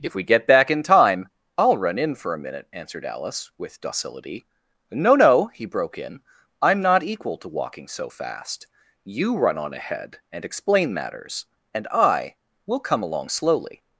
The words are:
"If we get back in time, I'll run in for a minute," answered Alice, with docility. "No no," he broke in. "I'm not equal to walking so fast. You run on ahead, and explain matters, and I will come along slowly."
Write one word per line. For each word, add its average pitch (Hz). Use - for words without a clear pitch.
"If -
we 95
get 113
back 131
in 151
time, 113
I'll 226
run 92
in 147
for 87
a 80
minute," 69
answered 78
Alice, 67
with -
docility. 67
"No 185
no," 185
he -
broke 90
in. 73
"I'm 185
not 185
equal 165
to -
walking 71
so -
fast. -
You 165
run 95
on 73
ahead, -
and 85
explain 170
matters, 60
and 107
I 87
will 233
come 143
along 78
slowly." -